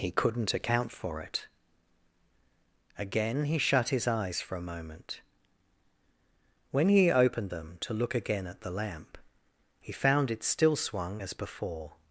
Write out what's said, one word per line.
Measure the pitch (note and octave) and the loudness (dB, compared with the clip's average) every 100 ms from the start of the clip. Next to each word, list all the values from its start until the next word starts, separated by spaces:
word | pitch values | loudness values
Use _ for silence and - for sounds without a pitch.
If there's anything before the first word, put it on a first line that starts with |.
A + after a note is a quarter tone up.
He | F2+ | 0
couldn't | - A#2 A2+ G#2+ | 2 0 0 -2
account | F#2 - A#2+ A#2+ | -2 0 0 0
for | - F2+ D#2 | -6 -6 -6
it. | D#2+ - - _ _ _ _ _ _ _ _ _ _ _ _ _ _ - | -8 -10 -12 _ _ _ _ _ _ _ _ _ _ _ _ _ _ -8
Again | G2+ A2 A2 C3 | -2 0 0 0
he | D3 D#3+ | -2 0
shut | - C3+ - | 2 2 2
his | B2+ A#2+ | 0 0
eyes | A2+ F#2+ E2+ | 0 -2 -4
for | - | -6
a | F2+ F2 | -6 -6
moment. | E2+ D#2+ D#2 - - _ _ _ _ _ _ _ _ _ _ _ _ _ _ _ | -8 -10 -12 -14 -16 _ _ _ _ _ _ _ _ _ _ _ _ _ _ _
When | C3+ F3+ | 2 6
he | G3+ F3+ | 6 8
opened | C3 B2+ - G2 | 8 6 4 -4
them | E2+ D#2+ F2 | -6 -8 -10
to | - | -6
look | A2 A#2+ A#2+ | -2 0 0
again | G#2+ G2+ F#2 | 0 -2 -2
at | F2+ | -8
the | F#2+ | -6
lamp | F#2 G#2+ E2 - - - _ _ _ _ _ | -4 -4 -6 -12 -20 -20 _ _ _ _ _
he | - | -12
found | - C#3 C#3+ C3+ | 0 2 4 2
it | A2+ | -2
still | - - D#3+ D3 | -4 4 4 4
swung | - G2 F2 G#2+ | -2 -4 -4 -4
as | F#2+ | -8
before. | - G2 - G2 D#2+ D#2 - _ | -6 -8 -6 -6 -6 -10 -14 _